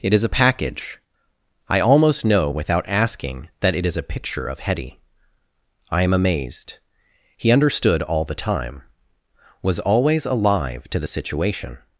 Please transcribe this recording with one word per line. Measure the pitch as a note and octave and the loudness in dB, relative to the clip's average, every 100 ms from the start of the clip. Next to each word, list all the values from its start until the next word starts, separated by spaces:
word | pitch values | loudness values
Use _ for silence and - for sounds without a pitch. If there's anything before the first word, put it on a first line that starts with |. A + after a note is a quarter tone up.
It | G2 | 2
is | G#2 | 2
a | A2 | 2
package. | - C3 - C#2+ - - - _ _ _ _ _ _ _ | 2 2 2 -6 -6 -14 -18 _ _ _ _ _ _ _
I | F#2+ | 0
almost | G2 D3 D#3 C#3+ | 4 6 4 2
know | A2+ G2+ D2 | 2 2 2
without | D2 D#2+ F2 - | -2 0 -2 0
asking | G2+ A2+ - C2+ C2 E2 _ | 0 0 -2 -8 -10 -14 _
that | F#2+ | 0
it | E2+ | 0
is | F2 E2 | -2 -2
a | - | -4
picture | - - - C2 | -6 -6 -6 -6
of | C2+ | -6
Hetty. | - F2 B1+ - _ _ _ _ _ _ _ _ _ | -4 -4 -6 -14 _ _ _ _ _ _ _ _ _
I | E2+ | 0
am | F2+ | 2
amazed. | F#2 F#2 D#2+ B1+ - - - _ _ _ _ _ | 2 2 0 -4 -10 -14 -18 _ _ _ _ _
He | _ A2+ | _ 2
understood | B2+ D3 - A2+ E2 | 4 4 2 2 2
all | - D#2+ | 0 -2
the | D#2 | -2
time. | D2+ - F2+ A#1+ C2+ - _ _ _ _ _ _ _ | -6 -4 -4 -4 -12 -20 _ _ _ _ _ _ _
Was | G2 F2 | -2 -2
always | - A2 C#3+ D#3 | 2 2 4 2
alive | C#3+ B2 G2+ G2 C2+ A#1+ - | 0 2 2 2 -2 -8 -4
to | F2+ | -4
the | D2+ | -2
situation. | - - D2 F#2 - - A#1 _ | -4 -4 -2 -2 -2 -10 -14 _